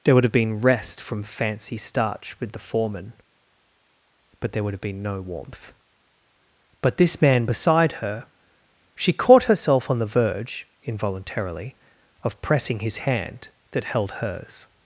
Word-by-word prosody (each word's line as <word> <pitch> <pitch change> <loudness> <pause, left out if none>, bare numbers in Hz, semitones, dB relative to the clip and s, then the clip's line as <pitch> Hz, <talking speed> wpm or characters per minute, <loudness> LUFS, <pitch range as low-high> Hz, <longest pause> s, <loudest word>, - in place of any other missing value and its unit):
There 140 - +7
would 125 - +7
have 125 - +3
been 110 -3 +1
rest 130 -3 +2
from 105 -4 -7
fancy 110 +1 -5
starch 110 - -4
with - - -8
the - - -11
foreman, 110 -1 -4 1.3
but - - -5
there 105 - -2
would 105 -1 -3
have 100 - -10
been 100 -1 -7
no 100 -2 -5
warmth. 90 -2 -13 1.1
But - - +1
this 175 -3 +4
man 130 -6 +6
beside 160 +6 +4
her.... 105 +1 -7 0.7
She 180 - +2
caught 255 +6 +9
herself 155 - +3
on 130 -3 +1
the 115 - 0
verge 110 +1 -2 0.2
involuntarily 100 0 -6 0.5
of - - -5
pressing 130 -6 +1
his 110 0 -3
hand 125 - -4 0.2
that - - -3
held - - -2
hers. - - -9
115 Hz, 150 wpm, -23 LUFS, 105-130 Hz, 1.3 s, caught